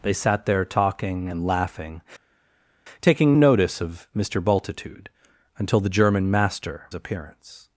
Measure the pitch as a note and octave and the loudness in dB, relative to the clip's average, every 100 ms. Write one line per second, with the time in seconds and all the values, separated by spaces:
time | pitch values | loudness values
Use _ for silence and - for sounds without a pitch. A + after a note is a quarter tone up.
0 | G2+ F#2+ A2 G#2 - G2 F#2 - G2 - | -4 0 0 0 0 -2 0 0 -2 -2
1 | G2 F#2 F2+ E2+ F2+ F2+ F#2 - D#2+ D#2+ | -8 -6 -6 -6 -2 -2 -4 -8 -14 -16
2 | _ - _ _ _ _ _ _ - - | _ -20 _ _ _ _ _ _ -20 0
3 | - D3+ D3 D3 C#3+ A#2 F2+ - E2+ E2+ | 2 4 4 6 6 6 2 -2 -10 -10
4 | - G#2+ G2+ G2 F2+ G2 - - - G2 | -10 -6 -4 -2 0 0 -2 -12 -14 -18
5 | G#2 _ _ _ _ - G2+ A2 G2 F#2+ | -20 _ _ _ _ -10 0 0 2 2
6 | G#2 G2+ F#2+ G#2 G2+ - - D2 - - | 2 2 0 0 0 -2 -12 -12 -14 -14
7 | - F#2+ D#2 _ - - _ | -10 -10 -10 _ -20 -20 _